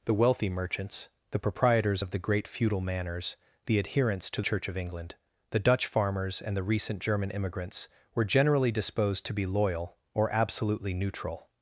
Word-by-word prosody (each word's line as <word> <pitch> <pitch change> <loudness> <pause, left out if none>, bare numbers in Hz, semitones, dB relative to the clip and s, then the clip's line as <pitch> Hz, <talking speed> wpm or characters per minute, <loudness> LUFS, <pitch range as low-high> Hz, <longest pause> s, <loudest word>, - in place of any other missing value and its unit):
The 115 - +2
wealthy 115 -1 +3
merchants, 90 +2 0 0.2
the - - -1
proprietors 110 -5 +3
of 95 -2 -5
the 100 - -3
great 105 +3 0
feudal 110 -5 -1
manors, 90 -2 -3 0.3
the 110 - +2
adherents 100 -2 +1
to - - -2
Church 105 -2 -1
of 95 - -6
England, 90 -2 -7 0.3
the 110 - +1
Dutch 125 +4 +4
farmers 95 -3 -1
and 105 -2 -4
the 95 - -1
recent 105 0 0
German 100 -1 0
immigrants 95 -2 -2 0.3
were 115 - +2
generally 135 +4 +4
disposed 105 -2 +2
to - - -2
be 100 -2 -1
loyal 90 -3 -1 0.2
or 110 0 +2
absolutely 105 -2 +1
neutral. 95 +1 -5
100 Hz, 170 wpm, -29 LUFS, 95-110 Hz, 0.3 s, Dutch